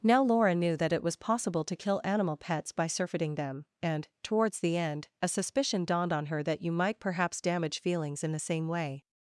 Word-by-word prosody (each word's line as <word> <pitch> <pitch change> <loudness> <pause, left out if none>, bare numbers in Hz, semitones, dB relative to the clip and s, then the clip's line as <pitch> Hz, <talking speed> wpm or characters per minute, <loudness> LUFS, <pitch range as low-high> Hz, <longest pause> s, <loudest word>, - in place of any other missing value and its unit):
Now 245 +4 +8
Laura 230 -7 +5
knew 170 -1 +2
that 160 +1 +1
it 165 - +2
was 170 -1 0
possible 215 -8 0
to 180 - -4
kill 195 +2 0
animal 190 -6 +1
pets 160 -3 -3
by 165 -1 0
surfeiting 170 -3 -1
them; 140 -1 -5 0.2
and, 155 -3 -2 0.2
towards 220 -2 +2
the 170 -1 +1
end, 150 -3 -3
a 180 - +2
suspicion 200 +3 +1
dawned 175 -1 +1
on 150 -1 -2
her 155 -1 -2
that 155 +1 -2
you 170 -1 -1
might 185 +6 +1
perhaps 180 -3 -1
damage 175 -4 0
feelings 165 -4 -2
in 160 - -1
the 155 - -3
same 160 0 -2
way. 150 -5 -3
170 Hz, 215 wpm, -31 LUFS, 155-190 Hz, 0.2 s, Now